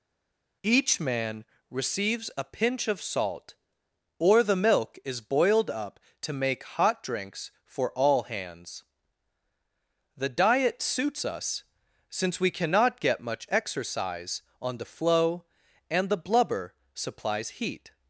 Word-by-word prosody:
"Each 260 +4 +5
man 115 -6 -2 0.3
receives 200 - -1
a - - -3
pinch 235 +1 -1
of 205 -5 0
salt, - - -3 0.6
or 205 +8 +7
the 205 -4 +2
milk 195 - +3
is 130 -3 -5
boiled 190 - +3
up 110 -3 -7 0.2
to 150 - -4
make 135 -2 -1
hot - - +1
drinks 95 0 -6
for - - -3
all 140 +2 +3
hands. 90 -6 -9 1.3
The 135 +1 -2
diet 235 - +3
suits 290 +2 0
us, - - -3 0.5
since 185 -2 -1
we 185 0 +4
cannot 210 +10 +2
get - - +2
much 115 -1 -7
exercise 90 -1 -2 0.2
on 125 -1 -4
the - - -8
floe 165 +1 +1 0.4
and 185 +4 +1
the 205 - +2
blubber 185 - +1 0.2
supplies 105 +1 -4
heat. - - -7
165 Hz, 125 wpm, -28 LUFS, -, 1.3 s, or